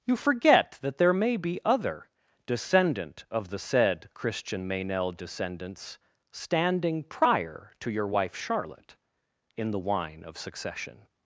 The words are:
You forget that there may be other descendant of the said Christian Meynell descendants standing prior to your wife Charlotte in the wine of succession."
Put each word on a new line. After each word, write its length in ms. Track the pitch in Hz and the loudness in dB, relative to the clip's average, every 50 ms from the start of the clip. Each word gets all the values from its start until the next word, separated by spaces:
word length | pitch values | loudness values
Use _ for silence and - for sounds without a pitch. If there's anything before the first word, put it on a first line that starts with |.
| _ | _
You 100 | - 254 | 0 -2
forget 640 | - - 285 269 233 - 311 - 107 - - - - | 2 2 0 0 4 6 8 8 8 6 2 -10 -6
that 160 | 135 139 135 | -6 -6 2
there 160 | - 175 180 180 | 4 4 4 6
may 240 | 185 208 240 240 | 4 2 0 0
be 220 | 202 170 175 175 - _ | -2 -2 -4 -4 -2 _
other 460 | - 247 247 170 98 78 76 - _ _ _ _ _ _ _ _ | 2 2 2 0 -4 -4 -4 -12 _ _ _ _ _ _ _ _
descendant 800 | - 123 117 - - - 190 185 170 127 98 85 73 - - - _ | -4 -2 -2 0 4 4 6 6 6 0 0 -4 -8 -12 -20 -14 _
of 200 | 104 113 101 87 | -4 -4 -4 -4
the 100 | 101 95 | -8 -8
said 500 | - - - 127 117 101 90 82 - - _ | -4 2 4 4 4 4 2 -2 -8 -20 _
Christian 540 | - - 117 107 - - - 107 95 92 | -4 -4 -4 -4 -4 -6 -6 -6 -4 -4
Meynell 480 | 95 95 95 95 95 95 95 92 92 87 | -4 -4 -4 -4 -2 -2 -2 -2 -2 -4
descendants 840 | - 90 87 - - 101 90 90 87 92 92 98 - - - - _ _ _ _ _ _ _ | -6 -12 -12 -6 -6 -6 -6 -6 -8 -10 -12 -12 -14 -16 -18 -18 _ _ _ _ _ _ _
standing 720 | - - - - 175 160 170 180 180 180 165 170 160 160 151 | -18 -18 -4 0 0 2 2 2 0 0 0 -2 -2 -2 -6
prior 680 | _ - - - 247 220 117 85 - 76 - - - _ _ | _ 0 2 4 4 4 2 0 -4 -10 -14 -18 -20 _ _
to 120 | - 120 | -6 -4
your 160 | 104 107 104 | -2 -2 -2
wife 280 | 101 101 101 95 90 - | 0 0 0 0 -2 -6
Charlotte 600 | - - - 226 202 - 78 - - _ - - _ _ _ _ _ _ _ _ _ _ _ _ | -10 -6 -4 -4 -4 -4 -6 -12 -16 _ -20 -20 _ _ _ _ _ _ _ _ _ _ _ _
in 160 | - 110 110 | -6 -4 -2
the 80 | 104 98 | -4 -2
wine 440 | 90 98 101 92 85 78 78 80 85 | -2 0 -2 -2 -2 -6 -10 -14 -14
of 140 | 82 - | -14 -12
succession." 720 | - - 92 - - - 98 - - - - - - - _ _ _ _ | -10 -12 -12 -12 -8 -10 -8 -8 -8 -12 -14 -16 -20 -20 _ _ _ _